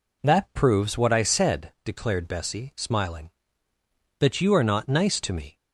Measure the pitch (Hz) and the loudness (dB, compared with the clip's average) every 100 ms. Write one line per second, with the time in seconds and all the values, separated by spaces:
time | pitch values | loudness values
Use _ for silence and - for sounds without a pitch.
0 | _ _ 139 175 - - 135 98 104 - | _ _ 2 2 0 0 4 4 0 0
1 | 120 113 107 - 180 80 - _ - - | 2 2 0 0 0 -2 -8 _ -12 -6
2 | 120 95 85 - - 101 135 - - 107 | -4 -4 -4 -8 -8 -10 -12 -12 -4 -2
3 | 92 80 80 _ _ _ _ _ _ _ | -2 -6 -16 _ _ _ _ _ _ _
4 | _ _ 139 - 190 196 113 104 110 143 | _ _ 0 2 2 4 4 0 0 0
5 | 202 - - 90 73 _ _ | 0 -2 -4 -6 -8 _ _